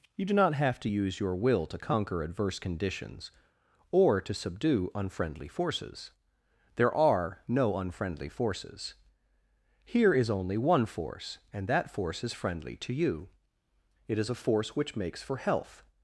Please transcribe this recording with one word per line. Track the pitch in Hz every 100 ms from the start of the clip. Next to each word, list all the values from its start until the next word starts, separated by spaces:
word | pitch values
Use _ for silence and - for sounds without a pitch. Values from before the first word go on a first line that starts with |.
| _
You | -
do | 196
not | 202 185
have | 143 143 120
to | 113
use | 101 98 -
your | 98 92
will | 123 107 80
to | 87
conquer | - 110 101 87
adverse | 80 87 98 -
conditions, | 95 82 95 - 57 55 - _ _ _ _ _ _
or | 180 185 98
to | -
subdue | 101 98 92 156 120 90
unfriendly | 101 98 - 85 73 87
forces; | - 175 - - - - _ _ _ _ _ _ -
there | 120
are | - 156 98 85 92 -
no | 127 117 92
unfriendly | 90 - 95 76 71
forces; | - 117 92 - - - - _ _ _ _ _ _ _ _
here | - 240 214
is | 139 110
only | 98 92 104
One | 139 170 110
Force, | - 69 - - - _
and | 104 95
that | 156 -
force | - 87 82
is | 117
friendly | - 101 85 64 60
to | -
you; | 131 165 78 92 _ _ _ _ _ _ _ -
it | 107
is | 107
a |
force | 120 - 107 110 -
which | 147 113
makes | 87 -
for | - 135
health. | - 113 - - _ _